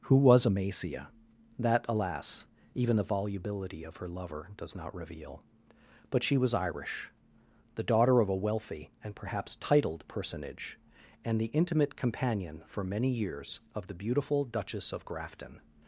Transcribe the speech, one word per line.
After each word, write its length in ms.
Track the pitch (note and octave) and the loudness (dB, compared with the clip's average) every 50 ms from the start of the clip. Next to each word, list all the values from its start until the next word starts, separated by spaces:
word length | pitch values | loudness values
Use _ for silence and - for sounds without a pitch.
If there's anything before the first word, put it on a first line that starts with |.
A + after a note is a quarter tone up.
| - | 4
Who 100 | - C3+ | 6 4
was 320 | C3+ C#3 C3 B2 B2 - | 8 10 10 10 10 8
Amasia? 640 | A#2+ G2 G2 F#2+ G2 - - G2 E2 C#2+ C2 D2 - - - - _ _ _ - _ - - | 6 2 2 0 -2 -2 -2 -2 -4 -6 -8 -10 -14 -20 -20 -20 _ _ _ -20 _ -8 -2
That, 260 | A#2 A#2 A#2 A#2+ - | 2 2 2 2 2
alas! 600 | - A2+ G#2+ G2 F#2 D#2+ C#2+ - - - - - - _ _ - - _ | 0 0 0 0 -2 -4 -2 -2 -2 -2 -2 -4 -8 _ _ -20 -10 _
even 220 | B2 B2 A#2 A2+ | -2 2 2 2
the 80 | G#2+ F#2+ | 2 2
volubility 800 | - G#2+ G2 G2+ G#2 G2 F#2+ F2+ G#2 G#2 G2 F#2+ F#2 F2+ D#2+ C#2 | 0 0 -2 -2 -4 -6 -6 -6 -6 -6 -6 -6 -8 -10 -10 -12
of 140 | D#2+ - | -12 -10
her 100 | - F2+ | -10 -10
lover 420 | F2 F2 F2+ F#2 F2 D#2 D2+ - F2+ G#2 | -8 -8 -8 -8 -8 -10 -10 -10 -12 -12
does 180 | - F2 E2 - | -10 -10 -10 -8
not 200 | F2+ E2 - - | -8 -10 -8 -8
reveal. 480 | F2 E2+ D#2+ D#2+ D#2+ D#2 C#2+ C#2 - - _ _ _ _ _ - _ - - - - - _ | -10 -12 -10 -12 -14 -12 -14 -14 -16 -18 _ _ _ _ _ -20 _ -20 -20 -20 -20 -8 _
But 140 | - B2+ - | 0 0 2
she 140 | - C#3+ | 2 2
was 180 | C3 B2+ A#2+ A#2 | 4 4 4 2
Irish, 560 | F#2+ F#2 F2 D2+ D2 C#2 - - - - - _ _ _ _ _ - _ _ _ _ _ _ _ | 2 0 0 -4 -4 -8 -8 -8 -10 -10 -14 _ _ _ _ _ -20 _ _ _ _ _ _ _
the 80 | - F2+ | -6 0
daughter 360 | - A#2 A2 A#2 B2+ B2+ B2 | 4 6 6 8 8 8 6
of 80 | G#2+ | 6
a 80 | F#2+ F#2+ | 4 2
wealthy 540 | F#2+ G2 G#2 A2 A2 - - E2 D2+ - - _ _ - | 0 0 0 -2 -2 -4 -6 -12 -12 -12 -16 _ _ -12
and 120 | G#2+ G2+ | -12 -10
perhaps 420 | - - G2 A2+ G#2 - - - | -10 -8 -4 -4 -4 -4 -4 -8
titled 520 | - - - D3 D3+ - E2 D#2+ D#2+ - | -8 2 4 4 4 4 2 -4 -6 -12
personage, 720 | - - G#2 F#2 - F2+ D#2 D2 C#2 C#2+ - - - - _ _ _ _ - - - - _ - | -8 -8 -4 -4 -4 -4 -4 -6 -10 -10 -12 -14 -14 -14 _ _ _ _ -20 -20 -20 -20 _ -2
and 140 | A#2 A2+ A2 | 0 0 0
the 120 | A2+ A2+ | 0 0
intimate 460 | - D3+ F3 - D#3+ D#3 D3 - - | 2 0 0 2 2 2 2 2 0
companion 680 | - - A#2+ - - C#3 B2 A2+ G2+ F#2 D#2+ D#2 D#2 D#2 | -2 -2 -2 0 0 0 0 0 -2 -4 -6 -10 -12 -16
for 200 | - - G#2+ F#2+ | -8 -6 -4 -4
many 240 | F#2 G2 G#2+ B2 C3 | -2 -2 0 0 0
years 500 | B2+ A#2 G#2+ F#2 D2 C#2+ C#2 - - - _ - - | 0 0 -2 -4 -4 -6 -8 -8 -8 -10 _ -10 -10
of 120 | G#2+ G2 | -10 -8
the 60 | - F#2+ | -8 -10
beautiful 520 | F2 G2 A2 B2+ D3 C3+ - D3 C#3+ C#3+ | -8 -4 -2 -2 -2 0 0 -2 -2 -2
Duchess 480 | A#2+ - A2 F#2+ - - G#2 - - - | -2 -4 -6 -6 -4 -6 -6 -4 -4 -6
of 100 | F2+ - | -6 -8
Grafton. 560 | - E2+ D#2+ E2 E2 - - C2+ C2 C2 - _ - _ - - | -8 -8 -8 -8 -10 -12 -14 -16 -16 -16 -20 _ -20 _ -20 -20